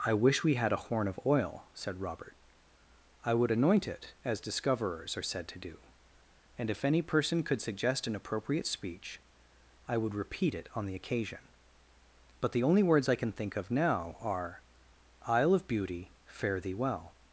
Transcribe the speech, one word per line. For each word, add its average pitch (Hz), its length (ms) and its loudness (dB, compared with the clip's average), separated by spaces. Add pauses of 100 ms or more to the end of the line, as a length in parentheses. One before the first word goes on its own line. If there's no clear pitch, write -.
"I 113 120 2
wish 123 280 4
we 156 120 4
had 117 180 2
a - 160 -6
horn 110 180 0
of 95 200 -4
oil," 120 480 0
said 92 260 -8
Robert, 85 340 -8 (920)
"I 117 80 2
would 117 180 4
anoint 147 340 4
it, - 280 -10 (100)
as 117 160 -2
discoverers 101 800 -2
are 90 100 -6
said 87 200 -6
to - 100 -14
do. 90 240 -14 (760)
And 113 120 -2
if 107 160 -2
any 160 160 2
person 160 420 0
could 131 160 -2
suggest 120 480 -2
an 110 80 -2
appropriate 110 500 -4
speech - 540 -8 (720)
I 120 80 2
would 110 160 0
repeat 104 400 -2
it - 200 -10
on 104 120 -4
the 95 100 -6
occasion; - 540 -6 (920)
but 123 120 0
the 120 120 2
only 180 180 6
words 156 280 6
I 123 60 4
can 113 180 -2
think 104 240 -4
of 95 120 -6
now 113 500 0
are, 90 420 -4 (600)
'Isle 127 300 4
of 185 140 2
Beauty, 92 460 -2 (140)
fare 98 340 -2
thee 92 140 -4
well! 107 420 -4 (160)